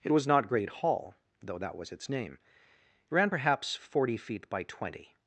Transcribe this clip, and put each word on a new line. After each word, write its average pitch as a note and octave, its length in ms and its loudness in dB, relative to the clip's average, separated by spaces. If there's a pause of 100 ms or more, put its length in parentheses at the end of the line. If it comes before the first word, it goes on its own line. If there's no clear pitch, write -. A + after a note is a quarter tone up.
It D3+ 80 0
was D3 160 4
not C#3+ 200 6
great G#2+ 220 2
hall, - 460 -2 (260)
though F2+ 160 -8
that F2 180 -6
was F2 160 -10
its - 180 -12
name; A#2+ 240 -4
it C2+ 60 -20 (760)
ran G3+ 140 4
perhaps D3 480 0
forty B2+ 420 0
feet G#2 340 -8
by F#2+ 120 -4
twenty. - 540 -10 (120)